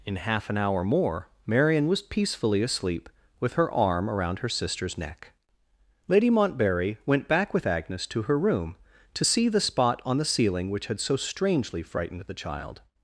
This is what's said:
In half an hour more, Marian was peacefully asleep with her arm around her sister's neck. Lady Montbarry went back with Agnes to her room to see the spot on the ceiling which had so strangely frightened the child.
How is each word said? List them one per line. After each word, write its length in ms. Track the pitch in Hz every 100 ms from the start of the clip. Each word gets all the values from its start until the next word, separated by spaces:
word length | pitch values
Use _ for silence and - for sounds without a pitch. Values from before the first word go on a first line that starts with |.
In 100 | - 95
half 320 | - 110 -
an 80 | 104
hour 260 | 101 95
more, 460 | 95 156 143 80 - _
Marian 420 | - 117 151 156 147
was 140 | 196
peacefully 600 | - - 202 - 113 101
asleep 480 | 120 - 92 85 - _ _ _
with 140 | 123
her 180 | - 165
arm 380 | - 101 87 104
around 300 | 101 87 92
her 100 | 120
sister's 480 | - 85 - 90 -
neck. 360 | 73 - - _ _ _ _ _ _ _ -
Lady 220 | 190 240
Montbarry 680 | 226 196 131 104 90 92 110
went 220 | - 139 -
back 260 | 160 -
with 140 | 190 104
Agnes 380 | 82 - 92 -
to 160 | 117
her 140 | 104 147
room 380 | 202 127 82 85 - - _
to 120 | -
see 240 | - - 233
the 120 | 214
spot 420 | - - 120 127 127
on 120 | 131
the 80 | 151
ceiling 440 | - 107 90 92
which 160 | 101 -
had 140 | 107
so 160 | - 135
strangely 680 | - - 196 165 117 85
frightened 400 | 82 87 85 87
the 120 | 87
child. 480 | 92 87 73 - - _ _